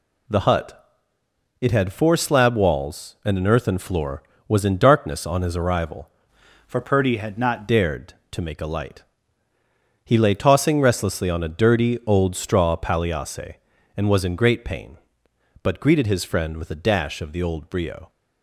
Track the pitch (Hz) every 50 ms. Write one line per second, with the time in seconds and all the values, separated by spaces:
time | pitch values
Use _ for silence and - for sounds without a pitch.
0 | _ _ _ _ _ _ 107 98 - 139 113 - - - - _ _ _ _ _
1 | _ _ _ _ _ _ _ _ _ _ _ _ 127 117 104 110 92 92 - -
2 | 156 160 170 160 - - 151 131 123 123 120 107 98 87 78 69 69 73 - -
3 | - - _ _ _ 107 95 92 92 101 113 123 - 110 95 90 - - 92 82
4 | 73 69 69 - _ _ _ _ _ _ 110 101 98 101 95 92 127 131 147 147
5 | - 82 71 - - 82 85 92 90 87 85 87 85 90 90 87 82 76 76 -
6 | 73 _ _ _ _ _ _ _ _ _ _ _ _ _ - 127 123 - 143 139
7 | 139 131 120 104 104 110 95 113 123 123 117 107 104 101 117 110 92 80 71 64
8 | 67 - - _ _ _ - - 87 80 78 - 80 78 80 78 71 - - -
9 | _ _ _ _ _ _ _ _ _ _ _ _ _ _ _ _ _ _ _ _
10 | _ - 120 110 110 104 101 - - 143 139 139 - 165 151 147 139 123 117 -
11 | - 95 - - 98 90 85 85 85 80 82 - 110 113 117 113 117 120 120 117
12 | _ - 104 98 95 92 90 - - - 113 98 87 82 82 - - - 90 85
13 | 85 85 82 73 65 - - - 87 90 - _ _ _ _ _ _ _ _ -
14 | 104 104 101 98 90 90 87 85 117 120 117 - - - 82 64 52 55 - -
15 | _ _ _ _ _ _ _ _ _ _ _ - _ 101 87 - - 139 170 151
16 | 123 104 104 87 - - - 90 80 78 80 80 80 - 80 76 - 110 104 92
17 | 76 73 - - 87 76 76 87 87 85 82 78 76 _ - 90 82 69 50 -
18 | - _ _ _ _ _ _ _